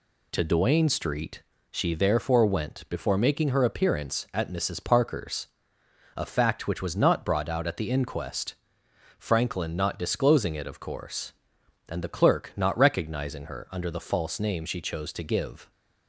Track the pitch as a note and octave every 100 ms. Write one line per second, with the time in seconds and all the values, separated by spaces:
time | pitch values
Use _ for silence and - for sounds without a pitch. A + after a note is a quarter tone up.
0 | _ _ _ - D#2+ E2+ G2+ D#3+ D#3+ -
1 | - D2 D#2+ - _ _ _ - F2 D#2+
2 | G2 A#2 - B2 G#2+ F#2 D2+ - - F2
3 | - F#2+ B2 D3 D3+ C3+ B2 - F#3 E2
4 | C#2+ - - G2+ - F2 - E2 - A#2+
5 | A#2+ D2 - - - _ _ _ _ _
6 | _ - - - A#2 - - F#2+ F#2 F2
7 | D3 F3 - D#2 D2+ E2 E2 - G#2 C3
8 | B2 - C2 - - - _ _ _ _
9 | - _ - A2+ A#2+ F#2 E2 E2+ G2 -
10 | F2 - C3+ D3+ G2 D#2 C#2 - - C2+
11 | - - - _ _ _ _ _ - F2
12 | F2 - E3 D#2+ - - F#2+ G#2+ C#3 F#2
13 | D#2 D#2 D2 C#2+ C#2+ B1+ - F#2 E2+ D#2+
14 | - F#2+ E2 - G#2 F2+ D#2+ - - D#2
15 | D2+ - D#2+ G#2+ C#2+ A#1 - _ _ _